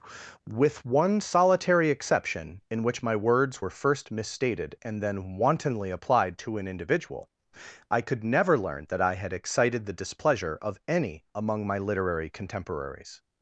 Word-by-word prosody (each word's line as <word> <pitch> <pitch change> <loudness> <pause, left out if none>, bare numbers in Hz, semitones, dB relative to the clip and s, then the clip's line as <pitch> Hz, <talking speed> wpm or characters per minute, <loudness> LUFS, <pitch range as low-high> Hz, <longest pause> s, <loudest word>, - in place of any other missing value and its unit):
With 140 +8 +2
one 160 +11 +3
solitary 180 -3 +5
exception 85 - -1
in 115 0 -2
which 120 +2 -1
my 115 -2 +1
words 125 +5 +2
were 95 - -5
first 140 +5 0
misstated 110 +3 -3
and 110 -3 -6
then 95 -2 -4
wantonly 125 -8 +1
applied 90 0 +2
to 110 -2 -6
an 95 - -7
individual, 90 -3 -3 0.6
I 115 - +3
could 120 -2 -4
never 110 - +4
learn - - -6
that - - -2
I 90 0 +3
had 95 0 -7
excited 120 +4 +1
the 100 - -5
displeasure 80 -2 -1
of 105 -2 -6
any 150 - -1
among 105 0 -2
my 100 0 -1
literary 95 -5 -1
contemporaries. - - -9
110 Hz, 150 wpm, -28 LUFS, 95-135 Hz, 0.6 s, solitary